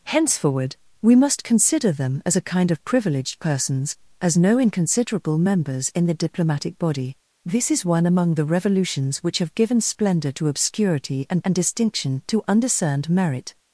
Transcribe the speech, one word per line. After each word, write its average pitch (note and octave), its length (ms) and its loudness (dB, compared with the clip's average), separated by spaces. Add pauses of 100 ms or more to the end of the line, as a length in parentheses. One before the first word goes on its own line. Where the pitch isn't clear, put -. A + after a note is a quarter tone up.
Henceforward C#3+ 680 0 (280)
we A3+ 120 6
must C#4 280 4
consider A#3 480 2
them C#3 360 -2
as F3+ 80 2
a F#3 60 2
kind F3+ 280 0
of E3 160 -2
privileged E3+ 540 -2
persons, C#3 580 -2 (240)
as F3+ 160 2
no G3 220 4
inconsiderable E3+ 800 0
members D#3 560 -2
in F3 100 2
the E3+ 80 0
diplomatic D#3+ 640 -4
body. C3+ 380 -4 (280)
This A3 280 -2
is D#4 120 0
one E3+ 220 2
among F3 300 2
the D3+ 100 0
revolutions F3 800 -2
which E3+ 160 -2
have E3+ 160 -4
given A3+ 260 2
splendor E3+ 520 0
to D#3 140 -2
obscurity D3 800 -2
and F3 140 0
and F#3 140 0
distinction F3 720 -2
to G#3+ 220 -2
undiscerned F3+ 600 0
merit. E3+ 460 0 (180)